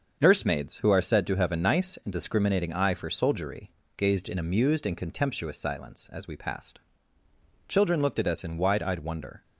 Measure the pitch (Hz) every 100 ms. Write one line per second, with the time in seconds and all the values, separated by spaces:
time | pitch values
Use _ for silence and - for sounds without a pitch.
0 | _ _ 156 202 104 78 71 - 107 95
1 | - 110 92 95 87 85 92 156 185 -
2 | - 90 - 110 101 95 82 82 98 90
3 | - - 131 113 73 - - _ _ -
4 | 101 98 - 92 82 95 135 156 101 85
5 | 87 - 143 - 80 - 76 71 57 -
6 | - - - 76 - 50 - - _ _
7 | _ _ _ _ _ _ - 190 190 165
8 | 143 - 90 82 85 82 92 104 95 87
9 | 76 82 65 - _